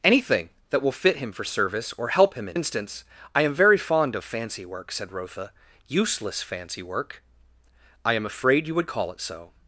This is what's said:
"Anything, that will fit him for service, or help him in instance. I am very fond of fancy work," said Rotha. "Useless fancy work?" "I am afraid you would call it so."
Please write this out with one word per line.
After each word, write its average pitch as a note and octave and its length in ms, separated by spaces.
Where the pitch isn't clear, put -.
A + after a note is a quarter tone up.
"Anything, D3 460
that C3+ 120
will C3+ 100
fit F3+ 260
him A2+ 160
for G#2+ 100
service, G#2 500
or A#2 160
help G3 260
him G#2+ 120
in F2+ 100
instance. A#2+ 520
I D3 100
am D3 120
very G3 240
fond D3+ 380
of F#2 80
fancy A2+ 420
work," F#2 260
said F#2+ 220
Rotha. F#2+ 400
"Useless C3 540
fancy F2+ 400
work?" F2+ 420
"I A#2 120
am G#2+ 100
afraid C3+ 420
you D#3+ 60
would E3 140
call F2+ 240
it - 100
so." E2+ 320